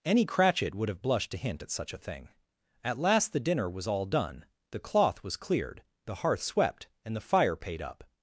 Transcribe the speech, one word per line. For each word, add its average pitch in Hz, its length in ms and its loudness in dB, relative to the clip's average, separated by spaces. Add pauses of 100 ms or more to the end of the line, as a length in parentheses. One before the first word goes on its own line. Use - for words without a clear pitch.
Any 214 220 6
Cratchit 180 480 4
would 104 160 -2
have 92 120 -6
blushed 123 300 0
to 98 60 -8
hint 90 260 -6
at - 100 -12
such - 220 -6
a - 40 -12
thing. 67 320 -12 (540)
At 120 140 -2
last 196 360 2
the 147 60 0
dinner 123 300 0
was 92 180 -6
all 98 180 0
done, 98 400 -2 (260)
the 110 80 -8
cloth - 440 2
was 98 120 -8
cleared, 76 480 -4 (220)
the 101 100 -8
hearth 151 260 0
swept, - 460 -2 (180)
and 110 100 -6
the 107 60 -4
fire 131 340 4
paid 82 260 -8
up. 65 220 -8 (200)